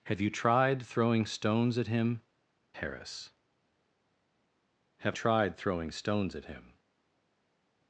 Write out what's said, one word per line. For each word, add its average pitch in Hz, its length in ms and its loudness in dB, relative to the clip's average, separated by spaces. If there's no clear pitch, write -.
"Have 104 140 -2
you 104 120 2
tried 131 500 2
throwing 117 460 2
stones 117 500 0
at 120 80 0
him?" 117 360 0
Harris. - 580 -12
"Have - 180 -2
tried 107 460 2
throwing 85 340 -4
stones 98 460 -2
at 71 80 -10
him!" 62 300 -16